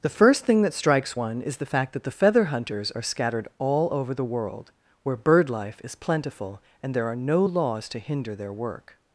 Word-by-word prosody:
The 155 - 0
first 240 - +6
thing 220 -3 +5
that 190 -6 +1
strikes 140 -4 +2
one 120 0 -4
is 145 -1 -6
the 145 - -6
fact 130 -1 -1
that - - -8
the 135 - -4
feather 210 +3 +5
hunters 115 - -4
are 115 - -8
scattered 115 0 -2
all 145 +5 +1
over 135 -1 -3
the 135 - -3
world 115 -5 -6 0.3
where 135 -2 -2
bird 155 +6 +5
life 110 -2 -7
is 120 -2 -11
plentiful 140 - -5 0.2
and 135 0 -5
there 115 -2 0
are 115 - -4
no 150 +9 +2
laws 165 - 0
to - - -7
hinder 125 -4 -6
their 100 -1 -9
work. 115 0 -9
130 Hz, 215 wpm, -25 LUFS, 115-150 Hz, 0.3 s, first